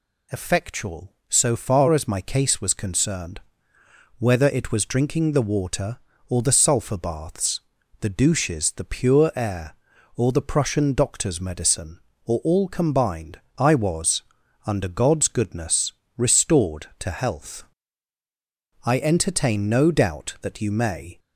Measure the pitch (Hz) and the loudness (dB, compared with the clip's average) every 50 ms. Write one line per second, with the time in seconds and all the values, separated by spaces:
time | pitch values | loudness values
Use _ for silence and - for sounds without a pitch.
0 | _ _ _ _ _ _ - - - - 175 170 _ - - - - 98 82 78 | _ _ _ _ _ _ -12 -12 -2 0 0 0 _ -4 -12 -10 -8 -8 -10 -10
1 | 92 - _ _ _ _ - - - 120 117 - - - 131 139 139 147 160 147 | -14 -18 _ _ _ _ 0 2 2 2 0 -2 0 2 4 6 6 6 4 2
2 | - - 101 95 - - - 135 139 131 - - 104 98 - - - 95 87 - | 2 0 -4 -4 -4 -2 0 0 2 2 -2 -2 0 -2 -2 -2 -4 -4 -2 -2
3 | - 110 98 92 87 85 98 - - _ _ _ _ _ _ _ _ _ - - | -2 -2 -4 -8 -8 -12 -12 -16 -18 _ _ _ _ _ _ _ _ _ -20 -20
4 | _ _ - _ 113 123 123 120 139 143 - 127 - - - 107 - _ - 131 | _ _ -8 _ 2 4 4 6 4 2 2 0 -2 -2 -2 -2 -2 _ 0 0
5 | 143 143 - 165 160 156 147 143 117 101 104 101 90 90 - - 98 104 120 - | 0 0 0 0 0 2 2 2 0 2 0 -2 -2 -4 -6 -6 -6 -8 -8 -12
6 | _ _ _ _ _ _ 123 123 117 135 123 - - 165 147 117 - - 113 85 | _ _ _ _ _ _ -2 0 2 2 2 4 4 4 2 0 0 -4 -8 -6
7 | - 87 80 76 78 73 - - - - - - _ _ _ _ _ _ - _ | -6 -8 -8 -8 -12 -14 -8 -6 -4 -4 -4 -6 _ _ _ _ _ _ -12 _
8 | - 107 95 - 127 156 165 - - - 87 78 - - - - 95 - - - | -6 -6 0 2 4 4 4 2 -2 -6 -6 -4 -4 -4 -4 -6 -8 -8 -6 -2
9 | - 123 135 143 156 160 - - 120 107 92 85 80 78 - _ _ _ _ _ | 2 4 6 6 4 4 0 -4 -4 -4 -6 -8 -10 -14 -16 _ _ _ _ _
10 | _ _ - - 120 127 127 147 - - - 151 135 - - 151 147 143 131 147 | _ _ -4 0 0 2 2 0 -2 0 0 0 0 0 0 0 0 2 2 2
11 | 143 - - - - 104 85 85 92 92 90 87 82 - - - 85 78 80 - | 0 0 -2 -6 -6 -6 -4 -4 -6 -8 -6 -2 0 0 0 -2 -6 -16 -16 -20
12 | _ _ _ _ _ - 117 - - 160 170 196 196 175 - - 175 156 135 135 | _ _ _ _ _ -2 -2 0 2 2 2 2 2 0 -2 0 0 2 2 2
13 | 123 104 85 80 80 78 - - _ _ _ - 123 147 160 131 104 95 82 80 | 2 0 -2 -6 -10 -14 -18 -20 _ _ _ 2 4 4 4 4 2 -2 -2 -2
14 | 85 - - - _ _ _ _ _ _ _ _ _ - 104 98 92 92 87 - | -2 -2 -2 -2 _ _ _ _ _ _ _ _ _ -4 -2 -2 -2 -4 -2 2
15 | 120 139 160 156 - - _ 131 110 - - 85 80 78 - - - - _ _ | 2 4 4 2 0 -2 _ -2 -2 -2 -4 -12 -4 -2 -2 -2 -2 -4 _ _
16 | _ _ _ - 120 117 - - - - 170 143 104 82 78 76 - - - _ | _ _ _ -2 0 2 2 2 4 4 4 4 4 2 -2 -10 -16 -18 -16 _
17 | - 95 82 - 127 120 82 73 - - - - - _ _ _ _ _ _ _ | -8 -8 -6 -4 -4 -4 -4 -6 -12 -16 -18 -18 -18 _ _ _ _ _ _ _
18 | _ _ _ _ _ _ _ _ _ _ _ _ _ _ _ _ - 117 123 131 | _ _ _ _ _ _ _ _ _ _ _ _ _ _ _ _ -2 -2 -2 0
19 | - 156 165 170 - 196 180 - - 127 107 101 101 104 113 123 147 170 156 147 | 2 2 0 2 0 -2 -2 0 0 0 0 0 0 0 2 2 2 4 4 2
20 | 120 90 76 71 - - - - - 98 - - 110 104 101 110 120 110 87 73 | 2 2 0 -8 -12 -14 -16 -10 -10 -10 -8 -4 -4 -2 0 0 -2 -2 -4 -6
21 | 69 90 87 _ _ _ _ | -12 -16 -20 _ _ _ _